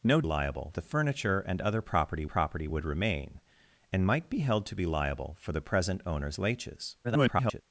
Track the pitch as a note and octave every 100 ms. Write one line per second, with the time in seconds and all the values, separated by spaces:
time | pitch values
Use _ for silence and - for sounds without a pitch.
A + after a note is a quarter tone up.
0 | A2+ D#3 E2+ D2+ C#2+ C#2 C#2+ E2+ - D3+
1 | D3 C3+ G#2 F#2+ F#2+ F#2 G#2 A2 - F2+
2 | D2+ D#2+ D2+ - D#2 E2+ D#2 D#2 D2+ D2+
3 | A2 D#2 C#2+ - _ _ _ _ _ F#2+
4 | F#2 C#3 E3 B3+ C#3 G#2+ G2+ G2 F2 D#2
5 | C#2+ C#2+ C2+ D#2+ - D#2 - G2 F2+ F#2+
6 | F2 D2+ C#2+ D2 G2 B2 - - - -
7 | A#2+ B2+ B2+ - A#2 - _